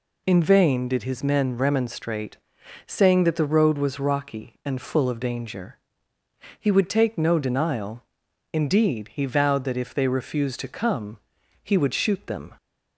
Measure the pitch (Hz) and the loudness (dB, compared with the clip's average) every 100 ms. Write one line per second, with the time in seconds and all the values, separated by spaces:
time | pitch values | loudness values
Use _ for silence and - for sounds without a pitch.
0 | _ _ - 180 160 196 170 127 123 127 | _ _ 2 2 6 4 4 2 0 -2
1 | 113 127 139 143 131 120 139 139 123 - | -2 -4 0 0 0 0 0 0 -2 -6
2 | - 110 107 - _ _ - - - - | -8 -6 -8 -12 _ _ -20 -20 -16 2
3 | 190 180 170 165 147 156 156 147 143 127 | 4 6 2 2 2 4 4 2 -2 -2
4 | 143 139 - 110 - _ 143 127 - 160 | -2 -2 -4 -12 -12 _ -6 -6 -2 0
5 | 127 117 123 120 117 107 95 - _ _ | 0 -2 -4 -6 -8 -10 -12 -18 _ _
6 | _ _ _ _ - - 214 190 185 220 | _ _ _ _ -20 -2 2 2 2 2
7 | 226 220 160 170 127 127 165 123 101 117 | 0 2 0 2 0 0 0 -2 -4 -10
8 | _ _ _ _ _ 160 143 196 214 117 | _ _ _ _ _ -2 2 2 2 -2
9 | 107 - 135 143 143 139 131 123 123 - | -8 -6 -2 0 2 0 -2 -4 -4 -2
10 | 131 131 - 151 143 - 127 - 233 143 | 0 -2 -4 -4 -4 -4 -12 -4 -2 -2
11 | 104 110 _ _ _ _ - 196 139 - | -6 -12 _ _ _ _ 0 2 2 0
12 | - 196 - 92 80 - _ _ _ | -2 -2 -4 -8 -8 -18 _ _ _